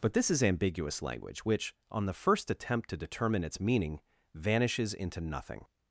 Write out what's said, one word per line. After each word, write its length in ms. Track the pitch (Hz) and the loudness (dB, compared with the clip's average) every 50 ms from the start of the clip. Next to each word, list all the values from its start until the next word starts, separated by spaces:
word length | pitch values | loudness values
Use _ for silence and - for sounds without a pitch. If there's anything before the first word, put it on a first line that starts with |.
But 120 | - 110 - | 0 2 2
this 180 | 233 247 - | 4 4 4
is 100 | 180 131 | 4 4
ambiguous 600 | 131 101 92 80 101 95 82 87 78 76 - - | 6 4 4 4 2 0 0 -2 -4 -4 -4 -4
language, 440 | 80 65 60 58 50 50 - - - | -6 -6 -6 -6 -10 -10 -12 -4 0
which, 300 | 110 110 104 - - _ _ _ _ | 2 2 2 0 -6 _ _ _ _
on 160 | - 107 101 | -2 0 0
the 60 | 98 92 | 0 -2
first 360 | - - 185 208 196 - - | 0 2 2 2 2 2 -4
attempt 400 | 104 - - - 123 117 - - | -4 -4 -2 -2 -2 -2 -2 -4
to 80 | 95 | -8
determine 460 | 80 82 - - - 117 110 110 98 82 | -8 -6 -10 -4 -2 0 2 2 2 0
its 160 | 78 - - | -2 -4 -2
meaning, 420 | 92 107 127 113 87 76 78 71 _ _ _ _ _ _ - | 0 2 2 2 2 0 -4 -8 _ _ _ _ _ _ -16
vanishes 600 | 80 78 107 107 117 123 117 - - 117 104 95 | -4 0 2 4 4 4 2 2 0 -2 -2 -2
into 280 | 82 95 87 - 90 | -4 -4 -4 -4 -4
nothing. 440 | 82 80 73 67 - - 55 50 - _ _ _ _ _ | -4 -4 -4 -6 -8 -8 -12 -12 -12 _ _ _ _ _